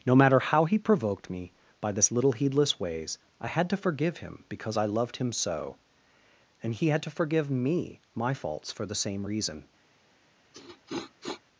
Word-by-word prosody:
No 125 0 +5
matter 135 -1 +9
how 155 +4 +4
he 215 +7 +2
provoked 160 - +1
me 90 -1 -9 0.3
by 105 - -2
this 105 +2 +6
little 120 +4 +4
heedless 145 +1 +2
ways, 80 -1 -5 0.2
I 115 - -7
had 160 +9 0
to 200 - +2
forgive 170 -3 -1
him - - -14
because 110 -1 -7
I 105 - +3
loved 115 +3 -2
him 125 -3 -3
so. - - -3 0.9
And 115 0 -3
he 140 +9 0
had 155 0 +2
to 160 - -6
forgive 155 -1 0
me 135 +5 -1 0.2
my 120 +3 -1
faults 75 - -6
for - - -7
the - - -8
same 100 -1 -2
reason." 100 -8 -4
130 Hz, 170 wpm, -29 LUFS, 105-155 Hz, 0.9 s, matter